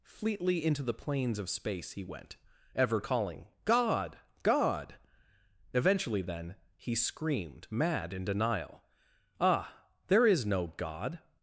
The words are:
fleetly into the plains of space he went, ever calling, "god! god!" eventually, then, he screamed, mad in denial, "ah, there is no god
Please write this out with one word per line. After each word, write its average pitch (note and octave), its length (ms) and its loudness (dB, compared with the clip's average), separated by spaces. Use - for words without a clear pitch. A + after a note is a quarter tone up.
fleetly F#3 600 -2
into C#3+ 200 2
the A#2+ 100 0
plains B2 480 -2
of F#2+ 100 -6
space - 440 -4
he G2 100 -6
went, - 320 -12
ever A2+ 260 2
calling, G2 480 -2
"god! G#3 540 2
god!" F3 540 2
eventually, B2+ 500 2
then, E2+ 340 -6
he - 180 -4
screamed, G#2 760 -4
mad A2+ 420 0
in F#2 120 -4
denial, G2+ 600 -2
"ah, - 480 0
there G3+ 180 6
is E3+ 180 4
no F#2+ 240 0
god E2+ 520 -6